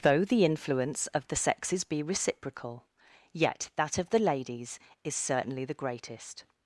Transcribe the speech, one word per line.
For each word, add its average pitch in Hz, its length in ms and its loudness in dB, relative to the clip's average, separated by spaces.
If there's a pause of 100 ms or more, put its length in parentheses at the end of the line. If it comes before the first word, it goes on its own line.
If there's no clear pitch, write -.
Though 151 240 6
the 214 200 6
influence 147 640 0
of - 200 -4
the - 80 -4
sexes - 480 0
be 151 180 -2
reciprocal, 135 880 -6 (460)
yet - 420 0
that 156 240 0
of 180 100 -4
the 226 80 4
ladies 131 640 0 (240)
is 147 120 -6
certainly 131 480 -2
the 143 120 -6
greatest. - 680 -8 (220)